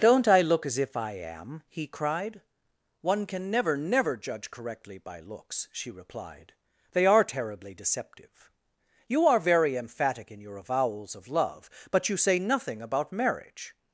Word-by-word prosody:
"Don't 240 Hz, +2 st, +7 dB
I 190 Hz, -3 st, +9 dB
look 165 Hz, -2 st, +2 dB
as 135 Hz, -2 st, -2 dB
if 135 Hz, -3 st, -2 dB
I 110 Hz, -2 st, -4 dB
am?" 95 Hz, -, -11 dB
he 160 Hz, -2 st, -7 dB
cried. 165 Hz, -, -4 dB, 0.6 s
"One 200 Hz, +4 st, 0 dB
can 190 Hz, 0 st, -6 dB
never 235 Hz, -10 st, +2 dB
never 185 Hz, -, +1 dB
judge 105 Hz, 0 st, -8 dB
correctly 115 Hz, -5 st, -11 dB
by 90 Hz, -2 st, -14 dB
looks," 80 Hz, -, -8 dB
she -, -, -7 dB
replied; -, -, -15 dB, 0.4 s
"they 180 Hz, 0 st, +4 dB
are 215 Hz, +3 st, +8 dB
terribly 105 Hz, -, -8 dB
deceptive. -, -, -5 dB, 0.6 s
You 310 Hz, +7 st, +3 dB
are 255 Hz, -7 st, +7 dB
very 165 Hz, -7 st, +4 dB
emphatic 125 Hz, -1 st, -3 dB
in 105 Hz, -, -16 dB
your 105 Hz, -1 st, -14 dB
avowals 105 Hz, -2 st, -3 dB
of -, -, -19 dB
love, -, -, -2 dB, 0.2 s
but 190 Hz, -, +3 dB
you 200 Hz, -, -1 dB
say 185 Hz, 0 st, +4 dB
nothing 205 Hz, -, -2 dB
about 135 Hz, +8 st, -3 dB
marriage." 245 Hz, +6 st, -3 dB
150 Hz, 165 wpm, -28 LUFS, -, 0.6 s, I